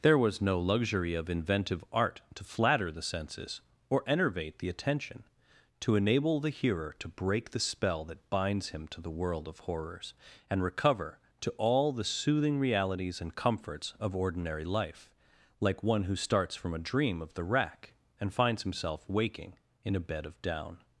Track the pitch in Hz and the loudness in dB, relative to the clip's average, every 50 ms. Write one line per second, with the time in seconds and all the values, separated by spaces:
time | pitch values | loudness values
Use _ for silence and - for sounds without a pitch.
0 | - 151 156 139 120 107 98 - 101 98 95 87 87 92 101 120 120 107 107 95 | 8 8 8 8 6 4 2 2 2 4 4 4 4 4 4 4 2 2 2 0
1 | 87 85 85 82 80 87 87 85 80 80 98 101 95 - 95 82 - _ - 113 | 0 0 -2 -2 -2 0 -2 -2 2 2 2 2 2 0 -2 -4 -4 _ 0 0
2 | 117 90 - - _ _ - - 98 - - - 113 120 151 123 98 85 78 80 | 0 0 -2 -8 _ _ -16 -16 -16 -8 -2 2 4 4 4 2 0 -4 -4 -6
3 | - - - 85 78 73 - - - - - - _ _ _ _ _ _ 131 135 | -8 -6 -6 -6 -6 -8 -10 -12 -10 -10 -12 -14 _ _ _ _ _ _ -2 -2
4 | - - 147 175 185 131 87 90 78 78 - - - 90 87 - - 131 143 143 | 0 0 0 2 2 0 0 -4 -6 -6 -8 -6 -6 -6 -6 -2 -2 -2 -2 -2
5 | - - - - - _ _ _ _ _ _ - _ _ _ _ - - 110 104 | -4 -8 -14 -16 -18 _ _ _ _ _ _ -20 _ _ _ _ 0 4 4 4
6 | 101 104 117 139 143 160 160 147 143 156 139 - - 127 98 82 78 76 - _ | 6 6 4 4 4 2 2 2 0 -2 -2 2 2 2 2 2 -2 -8 -8 _
7 | - 82 - - 92 95 101 117 - - - 117 - - - _ - 95 85 80 | -12 -12 -8 -2 0 2 2 0 -2 -4 -4 -4 -2 -2 -2 _ 0 0 0 -2
8 | 80 82 80 - _ _ 101 95 95 98 101 101 - - - 78 78 - - - | -4 -8 -12 -14 _ _ 0 2 2 2 2 0 -2 -4 -8 -10 -10 -10 -12 -10
9 | 85 85 80 80 90 90 85 78 76 76 78 - - - 85 80 78 82 87 - | -10 -8 -4 -2 0 0 0 -2 -4 -8 -12 -10 -6 -4 -4 -4 -4 -8 -10 -12
10 | - - - _ - - - - _ _ 98 98 92 90 - - - 147 131 98 | -14 -16 -16 _ -20 -20 -20 -20 _ _ 0 0 0 0 0 2 4 4 4 2
11 | 78 78 - _ _ _ _ _ - - - - 107 113 123 135 143 151 131 117 | -2 -8 -8 _ _ _ _ _ -6 -6 -2 0 2 4 4 4 4 2 0 -2
12 | 104 - - - - 151 151 151 147 151 147 139 135 127 110 98 95 95 95 95 | -4 -4 -4 -2 0 2 2 4 2 2 2 2 2 2 4 2 2 2 0 -2
13 | 92 92 87 - 85 82 - - - 123 113 - - - 76 73 - - - - | -2 -4 -4 -4 -8 -8 -8 0 0 0 0 0 -4 -10 -10 -10 -10 -12 -8 -4
14 | 110 104 92 92 92 92 82 90 87 80 78 78 78 87 95 110 98 80 - - | -4 -4 -2 0 -2 0 0 -2 -4 -4 -4 -4 -4 -2 -2 -2 -2 -4 -8 -18
15 | - - _ _ _ _ _ _ _ _ _ _ 104 98 95 - - 110 113 107 | -20 -20 _ _ _ _ _ _ _ _ _ _ 2 2 2 2 2 2 2 2
16 | 95 90 98 - - - 113 101 92 - - - - 90 82 80 80 - - 135 | 2 0 -2 -2 0 2 2 2 2 0 -6 -6 -6 -4 -4 -4 -4 -2 0 0
17 | 151 123 90 82 82 80 - - 85 87 117 135 110 78 - _ - - _ _ | 0 0 -2 -4 -6 -8 -6 -6 -4 0 0 0 0 -2 -6 _ -20 -20 _ _
18 | _ _ _ _ 104 98 - - 123 120 117 98 - 95 85 - - 82 78 76 | _ _ _ _ -6 -4 2 2 2 2 2 0 -4 -6 -4 -4 -4 -4 -6 -6
19 | - - 95 107 113 120 - - - 92 - _ _ _ _ _ _ 110 98 92 | -6 -2 0 0 0 0 -4 -8 -14 -14 -16 _ _ _ _ _ _ -2 -2 -2
20 | 82 - 80 78 76 78 - _ - 92 82 78 78 82 87 87 _ _ _ _ | -2 -4 -6 -6 -6 -10 -12 _ -4 -4 -4 -4 -6 -10 -12 -16 _ _ _ _